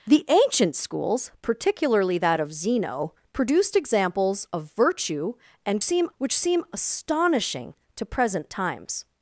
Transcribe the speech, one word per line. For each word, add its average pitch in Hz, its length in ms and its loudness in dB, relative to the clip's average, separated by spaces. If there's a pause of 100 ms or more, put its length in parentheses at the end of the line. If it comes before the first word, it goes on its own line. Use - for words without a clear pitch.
The 294 220 6
ancient 320 460 4
schools, 165 560 -4 (120)
particularly 226 720 0
that 165 220 2
of 151 140 -4
ZENO, 165 600 -2 (200)
produced 302 420 2
examples 196 760 0
of 156 240 -8
virtue 214 580 0 (300)
and 202 200 -2
seem 349 360 0
which 262 180 -4
seem 349 280 0 (100)
astonishing 294 1000 -2 (220)
to 220 100 -6
present 196 440 -2
times. 143 560 -6 (160)